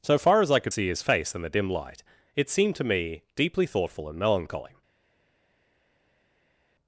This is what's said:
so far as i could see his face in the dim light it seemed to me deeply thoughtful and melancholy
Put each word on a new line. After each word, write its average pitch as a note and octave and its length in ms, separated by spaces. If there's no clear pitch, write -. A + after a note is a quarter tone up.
so D3 140
far G3 240
as E3+ 80
i C#3 100
could - 160
see G2 160
his F2 140
face F2+ 320
in F2 80
the E2 80
dim G2 200
light D2+ 340
it C#3+ 140
seemed G3+ 260
to C#3 80
me E2+ 380
deeply F3 320
thoughtful E2 440
and D#2 80
melancholy F2 580